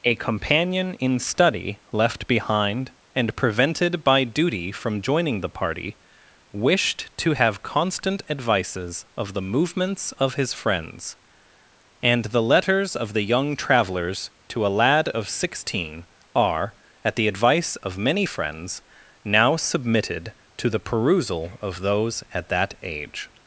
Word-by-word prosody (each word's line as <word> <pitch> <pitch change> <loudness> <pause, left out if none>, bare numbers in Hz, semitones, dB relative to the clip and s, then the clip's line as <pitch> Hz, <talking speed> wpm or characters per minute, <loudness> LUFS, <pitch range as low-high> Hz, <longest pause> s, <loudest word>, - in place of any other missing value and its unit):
A 120 -1 +5
companion 175 - +1
in 130 -1 0
study, 135 - +2
left 115 +2 0
behind, 110 +1 +1 0.2
and 115 -4 0
prevented 155 +8 +2
by 135 -1 +6
duty 120 - -1
from 105 0 -4
joining 140 - 0
the 90 -4 -7
party, - - -4 0.6
wished 130 - +1
to 165 - +2
have 115 -7 +2
constant 190 - -1
advices 95 - -2
of 100 -5 -5
the 100 - -3
movements 175 - -1
of 135 -2 0
his 135 -3 0
friends; 85 -5 -4 0.8
and 120 -1 +4
the 115 +2 +1
letters 190 +10 +3
of 115 -3 -4
the 110 -1 0
young 130 +7 +1
travellers 95 -9 +1 0.2
to 105 - -2
a 100 - +2
lad 150 +10 +5
of 110 -3 -4
sixteen 80 +1 -4 0.3
are, - - +1 0.3
at - - -1
the 110 - +3
advice 120 - +3
of 95 -1 -6
many 180 - +2
friends, 80 - -5 0.4
now 110 +8 +6
submitted 115 -8 -1 0.3
to - - 0
the - - -1
perusal 115 - 0
of 95 -3 -7
those 105 +4 0
at - - -6
that - - 0
age. 75 -2 -8
115 Hz, 140 wpm, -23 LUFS, 100-150 Hz, 0.8 s, by